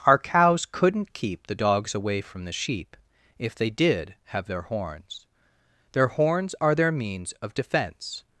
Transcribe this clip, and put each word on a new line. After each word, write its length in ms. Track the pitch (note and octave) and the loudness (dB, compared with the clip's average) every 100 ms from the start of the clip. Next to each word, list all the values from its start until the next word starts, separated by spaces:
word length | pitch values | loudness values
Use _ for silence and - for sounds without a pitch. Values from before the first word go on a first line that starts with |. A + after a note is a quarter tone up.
Our 120 | - C3+ | 6 4
cows 480 | - F3 F3 E3+ | 4 4 4 4
couldn't 480 | - - F#3 G#3 G3+ | -4 0 0 0 -8
keep 340 | - G#2 F2 - | -6 -6 -6 -8
the 80 | |
dogs 380 | G2+ G#2+ G2+ G2+ | -2 2 2 0
away 280 | G#2 G#2 G2+ | -4 -2 -2
from 240 | - F#2+ | -4 -12
the 60 | F2+ | -8
sheep 460 | - - G#2 - - _ _ _ _ | -6 -6 -6 -8 -20 _ _ _ _
if 180 | A2+ | -8
they 140 | - A2+ | -2 -4
did 460 | G#2+ E3 G2 E2+ - | 2 2 2 -4 -16
have 220 | _ G#2 F#2 | _ -6 -4
their 160 | F#2 | -8
horns. 640 | - A2 F2 D#2 - - _ _ _ _ _ _ _ | -4 -6 -6 -10 -16 -18 _ _ _ _ _ _ _
Their 160 | C3+ C3 | 2 2
horns 480 | - D#3 F3 F#3+ - | 4 2 2 -4 0
are 140 | D3+ | 2
their 180 | D3+ E3 | 4 2
means 420 | D#3 G#2+ F#2+ F2+ - | 0 -4 -6 -8 -10
of 120 | A2 | -6
defense." 720 | - - D#3 G2+ - - - _ _ | -6 -2 -2 -2 -8 -14 -14 _ _